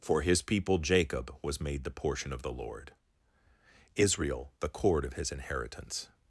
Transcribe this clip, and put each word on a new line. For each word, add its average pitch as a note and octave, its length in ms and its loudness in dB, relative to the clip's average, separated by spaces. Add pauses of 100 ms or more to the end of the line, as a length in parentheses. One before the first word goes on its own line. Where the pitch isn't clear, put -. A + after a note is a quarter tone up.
"For D#2 220 2
His F2 180 6
people F#2+ 380 2
Jacob D#2+ 640 0
was C#2+ 180 -4
made C#2+ 220 -4
the C2 80 -6
portion C#2 420 -4
of B1 80 -8
the C2 100 -6
Lord, A1+ 420 -10 (1000)
Israel C#2+ 640 2
the E2 100 -2
cord D#2+ 360 4
of C2 80 -8
His - 180 -4
inheritance." - 800 -8 (200)